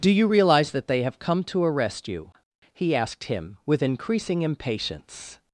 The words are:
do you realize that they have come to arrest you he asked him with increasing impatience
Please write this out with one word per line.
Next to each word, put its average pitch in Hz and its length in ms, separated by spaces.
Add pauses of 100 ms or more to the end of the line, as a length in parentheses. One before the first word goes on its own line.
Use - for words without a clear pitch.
do 185 80
you 208 180
realize 180 460
that 135 160
they 127 140
have 127 180
come 175 240
to 180 180
arrest 143 460
you 85 240 (400)
he 170 240
asked - 300
him 98 400
with 147 160
increasing 170 640
impatience - 960 (140)